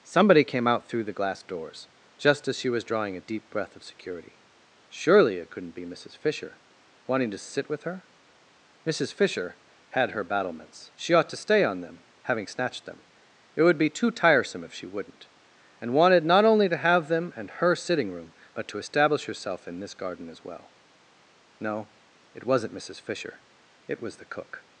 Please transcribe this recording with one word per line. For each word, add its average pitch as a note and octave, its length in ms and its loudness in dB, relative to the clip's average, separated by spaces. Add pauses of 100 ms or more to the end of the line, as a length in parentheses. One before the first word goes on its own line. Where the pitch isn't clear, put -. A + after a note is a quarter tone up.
Somebody F3+ 400 6
came B2 240 0
out A#2+ 200 0
through A#2 160 -4
the G2+ 100 -8
glass F#2+ 300 -4
doors, E2 440 -12 (300)
just D3 300 2
as C3 100 -2
she C3 120 -2
was A#2 140 -2
drawing G#2+ 320 -4
a F2 60 -10
deep - 300 -10
breath G2 240 -6
of - 80 -20
security. - 560 -14 (500)
Surely D#3 480 6
it E2 140 -10
couldn't F2 240 -12
be F2+ 100 -12
Missus - 300 -14
Fisher, - 420 -6 (480)
wanting B2+ 260 0
to G2 60 -6
sit - 320 -6
with D3+ 140 -6
her? F3+ 220 -8 (760)
Missus D3+ 280 -4
Fisher F#2 460 0 (320)
had B2 220 0
her G#2+ 120 -4
battlements. F2+ 720 -6
She - 180 -2
ought E3 160 4
to - 80 -10
stay G#3 260 2
on G2 180 -2
them, F2 200 -14 (220)
having A2 240 -2
snatched - 380 -6
them. - 180 -16 (520)
It D3+ 60 2
would E3+ 160 6
be D3+ 120 2
too A#3 200 0
tiresome C#3 540 2
if D#2+ 100 -16
she - 140 -14
wouldn't, F#2+ 400 -10 (520)
and A#2 140 -4
wanted E3+ 320 6
not F#3 200 6
only A3 220 6
to E3+ 100 -2
have E3 300 2
them E3 280 -2
and G#2+ 160 -10
her F3 240 2
sitting C#3+ 360 -2
room E2+ 200 -14 (240)
but A2+ 140 -8
to G#2 100 -8
establish D3 460 0
herself G#2 420 -8
in F2 120 -10
this G2 140 -12
garden F2 360 -10
as D#2 140 -20
well. - 280 -16 (880)
No; G#2+ 300 -6 (440)
it - 100 -16
wasn't A2+ 300 0
Missus F2 260 -12
Fisher, - 420 -10 (460)
it - 140 -6
was A2 140 -8
the - 100 -20
cook. - 400 -14 (160)